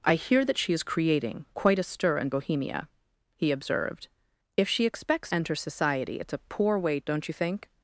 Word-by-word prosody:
"I 160 Hz, -, +6 dB
hear 255 Hz, +11 st, +4 dB
that 270 Hz, -, 0 dB
she 180 Hz, -, +2 dB
is 165 Hz, -, 0 dB
creating 160 Hz, 0 st, 0 dB
quite 195 Hz, -2 st, +4 dB
a -, -, +1 dB
stir 175 Hz, -3 st, 0 dB
in 140 Hz, -, -1 dB
Bohemia," 140 Hz, +1 st, -3 dB, 0.5 s
he 155 Hz, -, +1 dB
observed. 135 Hz, -1 st, -2 dB, 0.5 s
"If 195 Hz, -, +5 dB
she 235 Hz, -, +3 dB
expects 310 Hz, +6 st, -1 dB
enter 165 Hz, -2 st, 0 dB
society 145 Hz, -3 st, -1 dB
it's -, -, -10 dB
a 145 Hz, -, -3 dB
poor 210 Hz, +5 st, +1 dB
way 155 Hz, -6 st, 0 dB
don't 150 Hz, 0 st, -2 dB
you 165 Hz, -, -4 dB
think?" 180 Hz, +6 st, -3 dB
165 Hz, 190 wpm, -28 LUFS, 150-195 Hz, 0.5 s, I